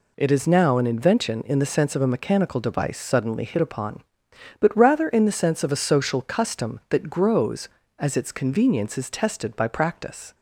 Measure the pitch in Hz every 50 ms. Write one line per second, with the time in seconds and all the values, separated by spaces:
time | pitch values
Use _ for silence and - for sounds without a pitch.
0 | _ _ _ - 139 135 143 135 - 165 175 185 180 147 127 123 123 120 117 113
1 | 120 175 202 240 - - 113 113 - - 143 139 139 - - - 147 143 - 143
2 | 135 131 123 120 - - 196 196 180 - - 127 107 120 - 95 - - - -
3 | - - - 123 110 113 113 117 113 - - 165 160 - - - 104 104 - -
4 | _ _ _ _ _ _ _ - - - - _ - - - 202 233 262 302 302
5 | 320 311 - 226 214 208 - - - 165 160 - - 139 143 - - - 160 143
6 | 135 - - 127 - - - - 226 - - - 123 110 113 107 _ _ - 143
7 | - 151 - 170 190 220 233 170 113 110 113 - - - _ _ _ _ _ -
8 | 151 143 - 131 120 - - - 139 131 135 196 240 269 185 117 101 104 - 135
9 | 127 - - - - 214 - - - 110 - - 113 117 - - 156 165 - _
10 | - - - - - - _ _